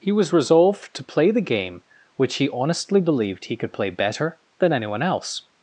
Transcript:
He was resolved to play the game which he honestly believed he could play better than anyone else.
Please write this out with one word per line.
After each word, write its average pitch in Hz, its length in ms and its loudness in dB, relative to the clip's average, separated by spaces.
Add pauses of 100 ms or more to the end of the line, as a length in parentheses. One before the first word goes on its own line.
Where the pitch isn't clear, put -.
He 196 100 0
was 208 220 2
resolved 170 600 4
to - 80 -12
play 156 260 2
the 220 120 0
game 92 420 -4 (320)
which 131 200 0
he 135 140 0
honestly 156 500 -2
believed 120 460 0
he 120 100 -6
could 110 160 -6
play 101 200 -4
better 110 480 -4 (200)
than 175 120 2
anyone 107 320 -2
else. - 460 -6 (140)